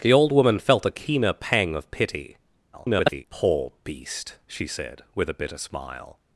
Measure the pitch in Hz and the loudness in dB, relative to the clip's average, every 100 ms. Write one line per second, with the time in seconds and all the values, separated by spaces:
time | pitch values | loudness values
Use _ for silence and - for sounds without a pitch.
0 | 113 135 151 143 127 101 - 120 98 - | 6 6 6 6 6 4 4 2 2 -4
1 | - 147 107 - - 117 90 78 - - | -4 0 0 -2 0 0 0 -4 -8 -4
2 | 110 - 71 - _ _ _ - 123 101 | -4 -4 -14 -20 _ _ _ -10 -2 0
3 | 87 71 - - 98 76 65 _ - 69 | 0 -4 -14 0 2 2 -2 _ -12 -12
4 | 62 - - - _ - 80 - 65 - | -12 -12 -14 -20 _ -10 -10 -8 -12 -14
5 | _ - 80 76 71 - - 73 65 64 | _ -4 -4 -4 -8 -10 -10 -10 -12 -14
6 | - - _ | -16 -20 _